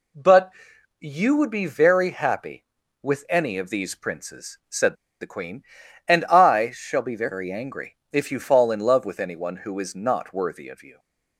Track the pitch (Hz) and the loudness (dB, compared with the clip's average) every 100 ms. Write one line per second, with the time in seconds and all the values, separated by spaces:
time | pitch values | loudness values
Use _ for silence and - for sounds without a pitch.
0 | _ 151 156 185 185 _ - _ _ _ | _ 0 6 6 6 _ -20 _ _ _
1 | 156 143 226 294 285 214 180 127 165 185 | -14 -2 0 2 0 -2 -6 4 4 4
2 | 185 147 143 104 80 65 _ _ _ _ | 0 -2 -2 -2 -6 -16 _ _ _ _
3 | 131 139 - 175 147 95 92 104 92 - | -4 -4 -2 -2 -2 -6 -4 -6 -6 -8
4 | 113 78 - 64 - - _ - 117 - | -8 -10 -14 -18 -20 -20 _ -2 -2 -2
5 | _ _ - - 85 117 _ - - - | _ _ -14 -10 -12 -14 _ -20 -20 -14
6 | - 170 - 170 180 107 117 127 - 143 | 0 0 4 6 6 4 -2 -6 -6 -6
7 | 123 110 113 95 92 98 135 90 69 _ | -4 -6 -6 -6 -8 -8 -10 -12 -16 _
8 | _ 147 - 127 - 131 117 107 110 127 | _ -4 -2 -10 2 4 4 0 2 2
9 | 104 90 95 82 87 90 107 95 95 92 | 0 -8 -8 -6 -8 -8 -10 -8 -8 -6
10 | 113 101 - 95 87 - 65 65 69 62 | -4 -4 -4 -6 -6 -6 -18 -18 -20 _
11 | _ _ _ | _ _ _